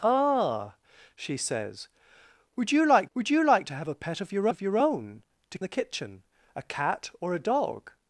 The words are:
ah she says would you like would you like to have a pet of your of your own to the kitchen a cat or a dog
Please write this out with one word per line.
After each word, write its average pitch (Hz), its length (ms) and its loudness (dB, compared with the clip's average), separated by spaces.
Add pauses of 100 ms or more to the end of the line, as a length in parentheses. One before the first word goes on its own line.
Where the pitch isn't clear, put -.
ah 220 680 2 (420)
she - 220 -6
says 104 500 -6 (680)
would 240 160 -2
you 311 160 4
like 247 260 6
would 247 160 -2
you 311 160 4
like 254 200 6
to 139 100 -8
have 151 100 -8
a 156 80 -6
pet - 260 -6
of 196 120 -8
your 196 160 0
of 190 120 -2
your 196 160 0
own 135 460 0 (280)
to - 100 -12
the 185 80 -8
kitchen 104 540 -8 (340)
a 139 60 -8
cat - 460 -4 (120)
or 180 120 -2
a 175 60 -2
dog 214 540 -2 (180)